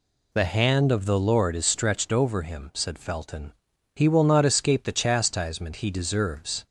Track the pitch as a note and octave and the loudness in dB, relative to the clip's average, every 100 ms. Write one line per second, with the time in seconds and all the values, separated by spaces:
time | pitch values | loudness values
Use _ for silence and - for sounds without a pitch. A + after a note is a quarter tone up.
0 | _ _ _ G#2+ F#2 G#2+ B2 C3+ C#3 A#2 | _ _ _ -2 0 2 2 4 2 2
1 | G2 G2+ G2 A#2 F2+ E2 - - A2 G2 | 2 2 2 2 2 0 -2 0 -2 -2
2 | - A2+ C3 G#2 E2 D#2 C#2 - - D#2+ | -2 0 0 -2 -6 -10 -10 -8 -8 -8
3 | - E2 D#2 D#2 D2 _ _ _ _ - | -8 -8 -8 -10 -12 _ _ _ _ 0
4 | D3+ D#3+ D3+ D3+ C#3+ - - C3+ - - | 2 4 6 6 4 2 0 0 -2 -2
5 | A#2+ A#2+ A2+ - E2 D#2+ E2 D#2 G#2+ F2+ | 0 0 0 -4 -6 -6 -10 -6 -6 -4
6 | E2+ G2+ G2 D2 - - - | -4 -2 -2 -4 -8 -10 -10